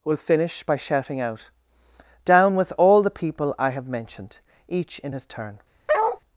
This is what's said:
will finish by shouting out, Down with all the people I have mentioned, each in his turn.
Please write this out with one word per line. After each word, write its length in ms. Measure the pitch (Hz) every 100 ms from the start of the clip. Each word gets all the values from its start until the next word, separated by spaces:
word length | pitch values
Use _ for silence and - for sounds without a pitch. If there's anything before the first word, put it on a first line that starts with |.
will 120 | 151
finish 480 | 151 - 160 165 -
by 120 | -
shouting 460 | 143 - 143 131 135
out, 300 | 120 110 - _ _ _ _ _ _ _
Down 300 | - 180 196
with 180 | 190 185 -
all 260 | 185 208
the 80 | 196
people 420 | - 160 - 147 -
I 100 | 135
have 180 | 131 127
mentioned, 540 | 123 113 - 98 - _ _ _
each 300 | 180 170 -
in 140 | 143
his 160 | 135 -
turn. 340 | - 107 104 _ _ - 508 453 - _